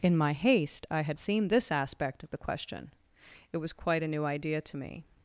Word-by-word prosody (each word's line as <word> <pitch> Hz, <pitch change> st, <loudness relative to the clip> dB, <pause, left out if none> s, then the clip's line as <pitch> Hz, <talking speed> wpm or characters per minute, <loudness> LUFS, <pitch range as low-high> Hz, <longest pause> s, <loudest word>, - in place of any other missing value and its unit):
In 180 Hz, -2 st, +6 dB
my 150 Hz, -2 st, +4 dB
haste 170 Hz, -, +3 dB
I 155 Hz, -, +1 dB
had 150 Hz, 0 st, -3 dB
seen 205 Hz, -1 st, +1 dB
this 230 Hz, -1 st, +4 dB
aspect 140 Hz, -1 st, -1 dB
of -, -, -16 dB
the -, -, -6 dB
question. -, -, -7 dB, 0.6 s
It -, -, -2 dB
was 165 Hz, 0 st, -3 dB
quite 165 Hz, -2 st, +1 dB
a 160 Hz, -, -1 dB
new 150 Hz, -1 st, -1 dB
idea 155 Hz, +2 st, -1 dB
to 150 Hz, -, -8 dB
me. 145 Hz, +4 st, -10 dB
155 Hz, 215 wpm, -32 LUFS, 145-170 Hz, 0.6 s, In